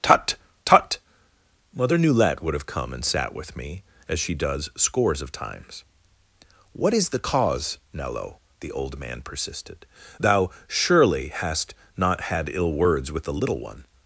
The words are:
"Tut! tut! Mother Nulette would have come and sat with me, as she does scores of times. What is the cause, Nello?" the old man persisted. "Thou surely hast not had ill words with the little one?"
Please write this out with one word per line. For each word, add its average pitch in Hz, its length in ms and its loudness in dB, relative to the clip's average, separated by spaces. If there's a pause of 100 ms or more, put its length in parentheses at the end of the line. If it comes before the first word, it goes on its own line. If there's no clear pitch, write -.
"Tut! - 340 4 (280)
tut! - 340 4 (760)
Mother 127 240 2
Nulette 117 440 4
would 78 120 -2
have 73 120 -6
come 64 280 -6
and 60 100 -8
sat - 300 -2
with - 220 -12
me, 73 280 -12 (240)
as 80 100 -2
she - 160 -4
does 71 420 -4
scores 90 460 0
of 65 80 -10
times. - 540 -14 (880)
What 202 220 0
is 202 160 2
the 123 100 -2
cause, 78 580 0 (140)
Nello?" 60 480 -8 (200)
the - 120 -10
old 67 260 -6
man 60 240 -10
persisted. - 640 -10 (340)
"Thou 101 320 4 (160)
surely 92 600 4
hast - 440 -4 (220)
not 90 260 0
had 82 280 -4
ill 85 240 0
words 76 380 2
with 76 120 -6
the 71 100 -6
little 98 260 -2
one?" 55 260 -14 (200)